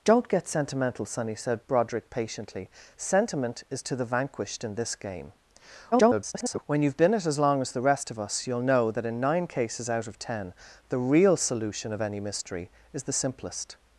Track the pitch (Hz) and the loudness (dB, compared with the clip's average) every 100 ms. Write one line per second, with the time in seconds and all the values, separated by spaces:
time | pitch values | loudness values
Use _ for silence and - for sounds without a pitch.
0 | - 240 240 185 - 160 143 135 127 - | 6 6 4 -2 0 -2 -2 0 -2 -2
1 | 110 - 113 107 - 113 - 127 113 117 | -6 -4 -6 -4 -2 -4 2 2 2 -2
2 | _ - 113 - 104 98 92 - - - | _ -6 -4 -8 -10 -10 -12 -16 -20 -12
3 | - 190 233 156 120 - - 131 - 127 | 0 2 2 -2 -2 -6 -8 -8 -6 -4
4 | 120 123 139 - 101 - 113 104 113 - | 0 -2 -2 -4 -8 -6 -6 -4 -6 -6
5 | 101 90 71 _ _ _ - - - 240 | -8 -10 -12 _ _ _ -20 -20 0 4
6 | 226 107 - - 240 - - 147 147 131 | 6 4 -2 -6 -4 -6 0 2 2 4
7 | 170 226 165 143 143 139 127 127 131 139 | 4 4 0 2 2 2 0 0 2 2
8 | - 110 104 - - 120 127 131 113 117 | -2 -8 -6 -4 -4 -2 2 4 4 0
9 | 117 117 135 170 175 - 113 - 117 117 | -4 -2 0 0 -2 -2 -2 -4 -2 -2
10 | 113 - - 113 95 - - - _ 131 | -4 -10 -6 -6 -6 -12 -20 -20 _ -2
11 | 127 151 196 170 - 120 107 - 113 104 | 4 6 6 4 0 -2 -4 -4 -6 -4
12 | 107 101 101 - - 92 90 _ _ 151 | -2 -4 -6 -8 -8 -8 -8 _ _ -10
13 | - - 139 117 90 - - - _ | -4 -2 -4 -4 -10 -10 -12 -16 _